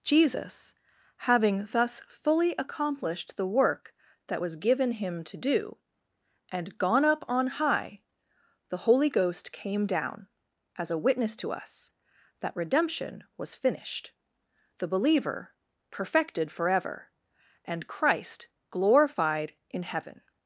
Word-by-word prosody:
Jesus, 305 Hz, -1 st, +3 dB, 0.4 s
having 215 Hz, -5 st, +3 dB
thus 240 Hz, 0 st, +2 dB
fully 335 Hz, +3 st, +2 dB
accomplished 275 Hz, -, -4 dB
the 195 Hz, -, -1 dB
work 240 Hz, +8 st, +2 dB, 0.3 s
that -, -, -3 dB
was 175 Hz, -2 st, -4 dB
given 250 Hz, -, +2 dB
him 180 Hz, -7 st, -5 dB
to -, -, -9 dB
do, 415 Hz, -, 0 dB, 0.7 s
and 185 Hz, +3 st, -6 dB
gone 235 Hz, +10 st, +4 dB
up 305 Hz, 0 st, +4 dB
on 255 Hz, +1 st, +1 dB
high, 280 Hz, -8 st, 0 dB, 0.7 s
the 180 Hz, +5 st, -7 dB
Holy 265 Hz, +6 st, +7 dB
Ghost 180 Hz, -9 st, 0 dB
came 205 Hz, 0 st, -2 dB
down 200 Hz, +1 st, -3 dB, 0.5 s
as 170 Hz, -2 st, -4 dB
a 165 Hz, -, 0 dB
witness 235 Hz, +1 st, +2 dB
to -, -, -4 dB
us -, -, -7 dB, 0.5 s
that -, -, -5 dB
redemption 310 Hz, -, 0 dB
was -, -, -4 dB
finished, 260 Hz, -1 st, -3 dB, 0.7 s
the 180 Hz, -, -3 dB
believer 265 Hz, -, +1 dB, 0.4 s
"perfected 305 Hz, -, 0 dB
forever" 180 Hz, +3 st, -1 dB, 0.6 s
and -, -, -6 dB
Christ 470 Hz, -, +1 dB, 0.2 s
glorified 180 Hz, -, +4 dB, 0.2 s
in 180 Hz, -, -5 dB
heaven. -, -, -7 dB
220 Hz, 120 wpm, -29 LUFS, 180-285 Hz, 0.7 s, Holy